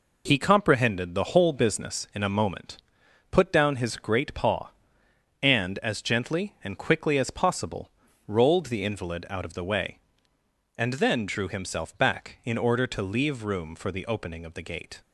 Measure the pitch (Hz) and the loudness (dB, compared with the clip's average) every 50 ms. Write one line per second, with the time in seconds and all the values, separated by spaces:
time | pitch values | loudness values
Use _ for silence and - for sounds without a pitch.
0 | _ _ _ _ _ - 147 131 - - 196 208 - - 143 110 127 117 101 87 | _ _ _ _ _ 2 2 2 6 6 4 6 6 4 4 6 4 2 2 0
1 | 90 87 87 98 92 - - 175 180 165 143 - 127 107 - - - - - - | -6 -4 -2 -2 -2 4 4 4 4 4 2 2 2 2 2 -2 -8 -8 -8 -10
2 | - - _ 104 104 101 98 107 110 98 80 - - - - - _ _ _ _ | -10 -8 _ -4 -2 0 0 0 0 0 -2 -8 -14 -18 -20 -20 _ _ _ _
3 | _ _ _ _ _ _ - 180 185 - - 156 147 147 143 117 127 110 - - | _ _ _ _ _ _ 4 4 4 4 4 4 4 4 2 -2 -4 -4 -4 -8
4 | - - 107 123 151 - - - - 117 95 - - - _ _ _ _ _ _ | -2 0 0 0 0 -2 -6 0 0 0 0 0 -6 -12 _ _ _ _ _ _
5 | _ _ _ _ _ _ _ _ - 139 135 110 92 90 98 - - 113 107 - | _ _ _ _ _ _ _ _ 2 4 4 4 2 -2 -4 -6 -4 -6 -6 -6
6 | - - 120 117 117 - 156 170 202 202 _ _ - 101 95 - - - 160 - | -2 0 0 0 0 -2 -4 -4 -4 -6 _ _ -10 -10 -10 -8 0 0 0 0
7 | - 160 147 135 127 - - - - 185 - - - 80 82 - - _ _ _ | 2 0 2 2 0 -2 -2 0 0 0 0 -2 -8 -8 -8 -10 -12 _ _ _
8 | _ _ _ _ _ - 104 113 120 143 170 185 156 120 123 104 101 104 104 95 | _ _ _ _ _ -2 4 4 6 6 4 2 0 -2 -4 -2 -2 -4 -4 -4
9 | 98 87 85 85 85 - 98 92 90 87 - 92 87 92 107 98 85 - - _ | -6 -6 -6 -8 -6 -6 -6 -6 -6 -6 -8 -8 -2 -2 0 0 -2 -4 -8 _
10 | _ _ _ _ _ _ _ _ _ _ _ _ _ _ _ - 117 123 127 139 | _ _ _ _ _ _ _ _ _ _ _ _ _ _ _ -2 -2 -2 0 0
11 | 208 254 185 123 104 92 - 110 98 92 - 98 92 - - 85 80 - _ _ | 2 2 2 0 -2 -4 -4 -4 -4 -4 -4 -6 -8 -6 -6 -6 -6 -8 _ _
12 | 135 123 - - _ - - _ _ 120 117 113 104 120 120 117 127 123 - - | 2 2 2 0 _ -18 -20 _ _ -4 -4 0 2 2 2 2 0 -2 -2 -4
13 | 101 95 104 123 139 151 139 117 107 104 98 92 80 78 80 - - 101 87 95 | -4 -2 -2 0 0 0 -2 -4 -4 -4 -4 -4 -4 -8 -14 -8 -8 -6 -6 -6
14 | - - 113 104 - 90 82 82 82 82 - 90 82 - 85 82 - _ - - | -4 -4 -6 -6 -6 -10 -10 -10 -12 -12 -12 -12 -10 -10 -10 -10 -10 _ -20 -20
15 | _ _ | _ _